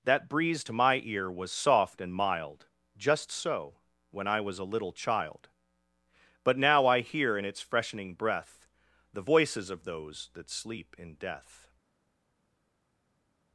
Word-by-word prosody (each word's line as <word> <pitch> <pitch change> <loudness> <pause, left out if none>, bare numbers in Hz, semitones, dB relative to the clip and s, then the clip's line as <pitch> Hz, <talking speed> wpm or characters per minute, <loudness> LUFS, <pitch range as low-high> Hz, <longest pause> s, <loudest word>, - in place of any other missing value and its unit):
"'That - - +3
breeze 160 -1 +1
to 115 - -9
my 130 +2 +5
ear 100 -4 -4
was 90 0 -8
soft - - +3
and 90 -1 -8
mild, 100 +1 -2 0.3
Just - - +1
so, 70 - -4 0.4
when 100 0 -7
I 105 +1 +2
was 100 -3 -6
a 95 - -7
little 95 -3 -4
child; - - -3 1.0
But 130 - +4
now 140 0 +7
I 125 -1 +6
hear 135 -3 0
in 100 - -4
its 100 - -7
freshening 110 -6 -3
breath - - -4 0.5
The - - -9
voices 145 - +3
of 90 -4 -10
those 75 -5 -10
that - - -16
sleep 115 +1 -9
in 85 -2 -17
death.' 70 - -12
105 Hz, 145 wpm, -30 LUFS, 95-130 Hz, 1.0 s, now